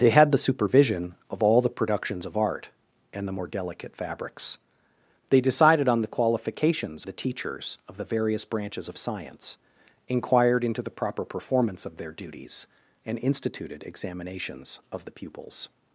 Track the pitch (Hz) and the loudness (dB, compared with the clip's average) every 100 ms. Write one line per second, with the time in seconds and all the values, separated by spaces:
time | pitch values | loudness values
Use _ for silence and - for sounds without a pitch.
0 | 117 131 151 135 - 131 104 135 131 92 | 8 8 8 6 2 2 6 6 6 2
1 | 87 - _ 95 107 117 123 - 107 104 | -4 -10 _ 2 6 6 4 -2 -2 -2
2 | - 92 90 107 104 73 - _ _ _ | -2 -6 -4 -2 -2 -2 -10 _ _ _
3 | _ 101 101 98 90 101 90 85 - - | _ -6 -6 -6 -6 -6 -6 -8 -14 -8
4 | 87 82 - - - - _ _ _ _ | -8 -6 -10 -8 -10 -10 _ _ _ _
5 | _ _ _ 135 131 - 156 160 127 117 | _ _ _ 4 4 6 6 6 2 2
6 | 107 - 117 117 - - 156 156 90 78 | 0 0 0 0 -4 -2 0 0 -6 -8
7 | 95 - 135 - 76 67 - - - 98 | -10 -6 -6 -4 -8 -8 -8 -10 -12 -10
8 | 98 113 110 107 - 110 104 - 87 - | -4 0 0 0 -2 -4 -4 -6 -6 -4
9 | - 104 78 - - - _ _ _ _ | -4 -6 -10 -8 -8 -8 _ _ _ _
10 | _ 127 - 123 123 123 117 113 110 - | _ -2 4 4 6 4 0 -2 -6 -6
11 | 107 - 92 90 - 131 113 92 - 82 | -6 -4 -6 -8 0 2 2 -2 -10 -8
12 | 80 80 87 73 67 - - _ _ _ | -12 -10 -12 -12 -10 -10 -12 _ _ _
13 | - 117 131 139 123 - 80 76 - - | -8 -2 0 0 -4 -6 -12 -10 -12 -8
14 | 92 90 87 92 - 67 67 - _ 92 | -8 -8 -10 -8 -10 -10 -10 -12 _ -12
15 | - - 85 - - - - _ _ | -12 -14 -14 -14 -12 -10 -10 _ _